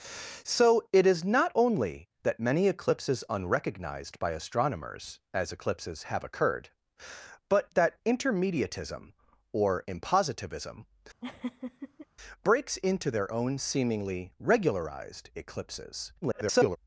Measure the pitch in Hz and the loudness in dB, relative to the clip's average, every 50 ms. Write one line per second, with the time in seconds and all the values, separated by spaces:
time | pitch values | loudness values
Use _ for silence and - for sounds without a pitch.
0 | - - - - - - - - - - - - 240 233 233 226 - _ - 190 | -16 -14 -14 -14 -12 -14 -14 -12 -6 -4 2 6 6 8 6 6 2 _ 6 8
1 | 180 190 185 160 165 196 220 262 320 359 - - 240 247 220 156 107 87 71 71 | 8 8 4 4 0 2 2 2 2 2 4 4 4 4 4 2 0 0 -2 -8
2 | 85 _ _ _ _ 123 - - 113 120 139 165 196 196 180 - - - 160 - | -14 _ _ _ _ 0 0 2 2 2 4 4 4 2 2 2 0 0 0 2
3 | - - 131 - - - 107 98 92 87 107 - - - - 95 90 76 71 69 | 0 -2 -2 -2 -2 -4 -4 -2 0 0 0 0 0 -4 -6 -6 -8 -8 -6 -8
4 | 69 - - - 92 87 80 80 - - - 117 131 147 113 80 67 57 50 - | -10 -12 -8 -4 -4 -2 -2 -4 -8 -4 0 0 0 0 -2 -4 -8 -12 -12 -12
5 | - - - _ _ _ - 95 90 - 95 - - 110 95 - - 92 82 - | -14 -16 -18 _ _ _ -4 -4 -4 -4 -6 -4 -2 -4 -4 -2 -6 -10 -10 -10
6 | - - - 90 - 65 - - 156 117 69 60 - - _ _ _ _ _ _ | -8 -6 -6 -6 -6 -8 -2 0 0 0 0 -2 -8 -16 _ _ _ _ _ _
7 | - - - - - - - - _ _ 196 202 - _ _ 185 170 160 - _ | -18 -18 -18 -18 -18 -20 -20 -20 _ _ 2 2 2 _ _ 2 2 2 0 _
8 | _ 220 247 240 - 269 220 180 180 196 175 143 101 - - - 78 - 78 60 | _ 0 0 2 2 0 2 2 2 2 2 0 -2 -2 -4 -8 -8 -8 -10 -12
9 | 52 - _ _ _ _ _ _ _ _ - 107 104 98 92 87 - - 92 87 | -12 -18 _ _ _ _ _ _ _ _ 0 2 2 4 2 0 -2 -6 -8 -8
10 | - - 180 190 196 147 113 - 107 80 80 73 - - - - 110 _ _ _ | -2 2 2 2 2 2 -4 -6 -8 -8 -8 -8 -10 -10 -12 -14 -18 _ _ _
11 | _ - - _ 233 254 - - - 240 _ _ - 247 _ _ 277 - _ _ | _ -20 -18 _ -14 -14 -12 -10 -12 -12 _ _ -14 -14 _ _ -18 -18 _ _
12 | 302 _ _ - - - - _ _ 190 220 285 - - - - - 185 190 180 | -20 _ _ -20 -20 -20 -20 _ _ 4 4 4 2 -6 -8 -2 0 0 0 0
13 | - 147 113 107 98 - 113 117 120 127 139 135 - - - 139 127 120 110 104 | -2 -2 -2 -2 -2 -2 -2 -2 -2 -2 -2 -4 -6 -4 -2 0 2 2 0 0
14 | 101 98 92 90 90 87 _ _ 104 139 220 240 185 147 104 90 80 73 71 67 | -2 -4 -4 -6 -8 -10 _ _ 2 2 2 4 4 0 0 0 -4 -6 -8 -10
15 | 52 50 - - _ - _ - - - - 113 92 - - - - - - - | -12 -14 -14 -18 _ -14 _ -14 -14 -8 -8 -10 -8 -8 -12 -14 -12 -12 -12 -12
16 | - - - _ 185 127 - - - 98 - 247 233 104 87 _ _ | -12 -12 -12 _ -4 -4 -2 -2 -2 2 4 4 4 4 2 _ _